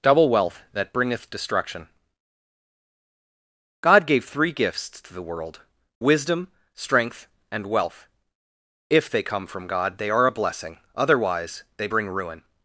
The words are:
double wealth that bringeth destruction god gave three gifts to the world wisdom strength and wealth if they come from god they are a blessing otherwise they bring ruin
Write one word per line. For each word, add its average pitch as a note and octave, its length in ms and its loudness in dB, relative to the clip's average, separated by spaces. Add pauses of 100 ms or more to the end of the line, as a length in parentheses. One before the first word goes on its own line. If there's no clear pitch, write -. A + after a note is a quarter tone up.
double C#3+ 260 6
wealth G2+ 320 0 (120)
that G2 200 -6
bringeth B2 360 -4
destruction F2+ 580 -6 (1900)
god F3 260 6
gave C#3 180 2
three D#3 260 -2
gifts - 380 -2
to - 240 -20
the F2+ 80 -10
world E2 400 -10 (380)
wisdom D#3 480 2 (260)
strength - 520 -2 (260)
and G#2 140 -8
wealth G2 400 -4 (840)
if D#3 220 2
they A2 120 -2
come F#2+ 240 -6
from F2+ 220 -12
god F#2 300 -4
they G#2 120 -4
are A#2+ 160 2
a C3 60 4
blessing E2+ 480 -6 (160)
otherwise G2+ 720 0 (140)
they G#2+ 100 -4
bring G#2+ 220 -2
ruin F2 340 -8 (240)